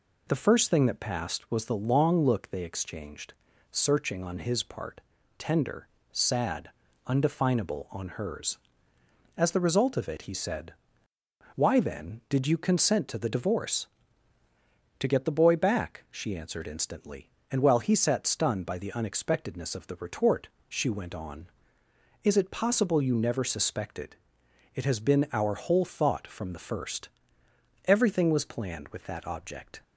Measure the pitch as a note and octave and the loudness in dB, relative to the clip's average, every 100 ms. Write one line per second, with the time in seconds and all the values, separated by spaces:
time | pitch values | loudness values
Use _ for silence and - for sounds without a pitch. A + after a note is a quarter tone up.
0 | _ _ _ C#3+ - A#3 - D#3 B2+ - | _ _ _ 2 4 4 4 4 2 0
1 | A2 F2 E2 - - A2+ - G#2+ A2 C3 | -6 -6 -4 -8 -4 -4 -2 -2 2 4
2 | D#3+ F3 C#3 A2+ - F#2+ E2+ - - E2 | 4 4 2 2 -2 -8 -6 -8 -8 -10
3 | D2+ D2 - - _ _ _ - - C#3+ | -12 -14 -16 -18 _ _ _ -2 2 2
4 | - F#2+ F2+ F2 E2 B2 - - - - | 0 -6 -6 -6 -2 -2 -4 -10 -12 -14
5 | _ _ _ _ - D#3+ C3+ - - _ | _ _ _ _ -2 0 0 -6 -14 _
6 | _ - - B2 A2+ D2+ - _ _ _ | _ -2 0 2 0 -4 -10 _ _ _
7 | - C#3 C#3+ - C3 B2 F2 D2 - F#2+ | -2 2 2 2 2 2 -2 -6 -6 -10
8 | F#2+ - G2 C#2+ - - _ _ _ _ | -8 -6 -6 -4 -6 -6 _ _ _ _
9 | _ _ _ - E3+ F#3+ F3 F3 B3+ F3+ | _ _ _ 0 0 2 4 4 4 0
10 | G2 D#2 - F#2+ - D#2 E2 - _ _ | -4 -8 -8 -6 -4 -6 -8 -20 _ _
11 | _ _ _ _ - - D#3 C4 D3+ D2 | _ _ _ _ -16 0 4 4 0 -6
12 | D#2+ A2 _ C#3 C3+ D#3+ - F3+ - G#3+ | -12 -14 _ 0 2 0 2 2 4 2
13 | D3 G#2+ A2+ A#2+ D#3 G#3+ - - - _ | 0 -4 -2 -2 0 -2 -2 -6 -6 _
14 | _ _ _ _ _ _ _ _ _ _ | _ _ _ _ _ _ _ _ _ _
15 | C3 C3 D3 D3 E3 E3+ F#3+ A#3 - - | 0 0 0 6 6 6 2 2 -2 -10
16 | _ - A2+ F2+ D#2+ E2+ D#2+ D#2 - E2 | _ -10 -6 -6 -8 -8 -8 -6 -6 -6
17 | D2 C#2 - _ _ C3+ C3+ A#2+ - G#3+ | -12 -16 -16 _ _ 4 6 6 4 2
18 | - B2 - - D3+ G2+ F2 F2+ G2 A#2 | 2 0 -2 0 0 0 -4 -6 -6 -4
19 | A2 - - - - F2 E2 F#2+ - F2+ | -4 -4 -2 -2 -2 -10 -8 -8 -10 -12
20 | F2 - A#3 - - _ _ - C3+ G2+ | -10 0 2 2 -4 _ _ -4 -2 -4
21 | F2 F2 D#2 D2 F2 _ _ _ _ _ | -6 -8 -10 -12 -16 _ _ _ _ _
22 | _ _ G#3 G3+ F#3+ - A#3 A#3+ F3 D#3 | _ _ 2 2 0 -2 0 2 2 4
23 | C3 A#2+ A#2 A#2+ A#2+ G#2+ - G#2+ G2+ - | 4 2 2 0 -2 0 0 0 -8 -8
24 | - - _ _ _ _ _ - C3 A2+ | -12 -14 _ _ _ _ _ -4 -2 0
25 | A2 C#3+ C#3+ A2+ G#2+ G2+ - F3+ F3+ - | 2 2 2 0 -2 -2 0 0 0 0
26 | D3 D#2+ - - F#2+ F2+ - B2 - - | 0 0 -8 -10 -8 -8 -6 -6 -6 -10
27 | - _ _ _ _ _ _ _ - G#3 | -12 _ _ _ _ _ _ _ 2 4
28 | A#3 F#3 E3 D3+ - - G2 E2 C#2+ F#2 | 4 4 4 2 0 -6 -6 -8 -10 -12
29 | - E2+ F2 E2 - C#2+ - - _ | -8 -8 -6 -8 -8 -14 -14 -20 _